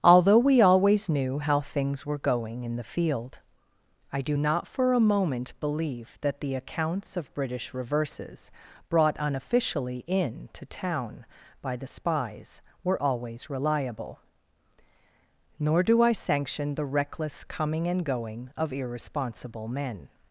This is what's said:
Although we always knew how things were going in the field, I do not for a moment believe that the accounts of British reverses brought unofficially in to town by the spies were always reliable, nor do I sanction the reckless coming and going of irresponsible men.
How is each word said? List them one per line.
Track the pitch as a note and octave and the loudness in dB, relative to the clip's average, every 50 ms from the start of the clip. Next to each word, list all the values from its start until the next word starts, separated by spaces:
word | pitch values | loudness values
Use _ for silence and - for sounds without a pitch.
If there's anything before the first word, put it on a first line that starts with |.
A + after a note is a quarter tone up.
| - | 10
Although | F3 F3 F3+ E3 G3 G#3 A#3 | 10 8 8 8 8 6 6
we | A#3+ C#4 C#4 B3+ | 6 6 6 8
always | G#3+ F#3 F#3 F#3+ F#3+ G3+ G#3 G#3 - - | 8 8 6 6 6 4 4 2 2 0
knew | D3+ C#3+ C3 C3 C3 | 0 0 0 0 -2
how | D3 C#3+ D3+ D3 C#3+ | -2 0 2 0 0
things | C#3 - - C#3+ C3+ C#3 C#3 C3+ - | 0 -2 -2 -2 0 0 -2 -4 -4
were | D3 D3 | -6 -6
going | C#3+ - D3 B2+ A#2+ A2+ A2 A#2 B2 B2 | -2 0 0 0 0 -2 -6 -8 -6 -6
in | A#2 A#2 | -4 -4
the | A#2 A#2 | -4 -6
field, | - - E3+ E3+ D#3+ C#3+ A2+ A#2+ C3 - - _ _ _ _ _ _ _ _ _ _ _ _ _ _ | -4 -2 0 0 0 0 -2 -4 -8 -14 -20 _ _ _ _ _ _ _ _ _ _ _ _ _ _
I | - C#3 | -6 -4
do | B2+ - | -2 0
not | D3 C#3+ D3 D3+ D#3 E3+ - | 0 0 2 2 0 0 -2
for | - - - B3+ B3+ | -4 -2 0 2 4
a | B3+ B3 | 4 4
moment | A3+ G#3+ G#3 G3+ F#3+ E3 C3 A#2+ B2 - - _ | 4 4 4 4 2 0 0 -2 -4 -8 -8 _
believe | - D3 D3 D#3 E3 D#3 B2+ A#2+ A#2 - - _ | -4 -2 -2 0 -2 -2 -4 -6 -10 -14 -14 _
that | - C#3+ C#3 _ | -2 -2 -2 _
the | - C#3 C3 | -4 -4 -4
accounts | C3 - - - - D#3+ D#3+ F3 G3 - - - | -4 -6 -6 -4 -2 -2 -2 -2 -4 -6 -6 -6
of | F#3 D3 - | -6 -6 -6
British | _ - C#3 A#2+ B2 A#2+ - - | _ -4 -4 -4 -4 -6 -8 -6
reverses | - B2+ B2 A#2+ C#3+ D3+ D#3 - - - - - - - - - - - - - - - - _ | -6 -6 -4 0 0 0 0 0 -4 -8 -8 -10 -10 -12 -12 -14 -14 -20 -20 -20 -20 -20 -8 _
brought | E3+ E3 D#3 D#3 D3+ - | 4 4 4 4 2 0
unofficially | D3 D3 C#3 C3+ - - - B3 - - - D3+ B2 B2+ B2+ B2+ - | -2 -2 -2 -2 -2 2 2 2 2 2 -2 -2 -2 -2 -6 -8 -4
in | - F#3 G3 E3+ A#2+ A#2+ A#2 A#2+ - | -2 0 0 0 0 -4 -8 -14 -14
to | - - C#3 | -14 -16 -12
town | _ - - - F#3 E3+ C#3 A#2+ A2+ - A#2 A#2 _ - - - - - _ | _ -10 -6 -4 -2 -2 -2 -4 -6 -8 -14 -18 _ -20 -20 -20 -20 -20 _
by | - C#3 B2+ | -6 -6 -6
the | B2 C3+ | -4 -6
spies | - - - _ F3 D#3+ D3 B2+ G#2+ G2+ - G#2 - - - _ _ _ _ | -8 -10 -4 _ 0 0 0 -2 -4 -8 -12 -12 -12 -12 -12 _ _ _ _
were | _ F3 F#3+ - | _ -2 0 2
always | C#3+ C#3 B2+ A#2 B2 A#2 A#2 A#2 - - | 2 0 0 0 -4 -8 -8 -10 -8 -6
reliable, | C#3+ C3 C#3 D3+ D3+ D3 C#3 B2 A2 - A2 - - - _ _ _ _ _ _ _ _ _ _ _ _ _ _ _ _ _ _ _ _ _ _ _ _ _ _ _ - | -4 -2 0 0 0 0 -2 -4 -6 -6 -10 -10 -10 -16 _ _ _ _ _ _ _ _ _ _ _ _ _ _ _ _ _ _ _ _ _ _ _ _ _ _ _ -4
nor | D3 D3+ D#3 F3 | -2 2 2 2
do | F#3 A3 A#3 A#3 | 4 4 4 6
I | A#3 A#3 | 6 4
sanction | A#3 - - - D#3 C#3+ C#3+ - - - D3 D3 C#3+ | 2 0 0 0 0 0 0 -4 -4 -4 -4 -4 -2
the | D#3 D3 | -4 -4
reckless | C3+ C3+ C#3+ C#3+ - - - D#3 D3+ - - | 0 0 0 0 -2 -4 -6 -6 -6 -6 -10
coming | - - - - D#3 D3+ D#3 D#3+ E3 | -12 -12 -4 -2 -2 0 0 -2 0
and | F3 F3+ F#3 E3 | 0 0 -2 0
going | C#3 C3 A#2+ A#2 A2 A2 A#2 B2+ B2+ - | -2 -2 -2 -4 -6 -8 -10 -12 -12 -4
of | - D#3+ D3+ C3+ | -4 -4 -4 -2
irresponsible | C#3 C3 A#2+ A#2+ A#2+ - - - D3+ C3+ A#2+ A2 - - A#2+ A2 A2 A2 | -6 -6 -6 -6 -6 -8 -6 -4 -4 -4 -4 -6 -8 -12 -10 -10 -8 -6
men. | A2+ B2+ C#3 C#3+ C3 A2 F2+ D2 - _ _ _ _ | -4 -4 -4 -4 -4 -6 -8 -12 -18 _ _ _ _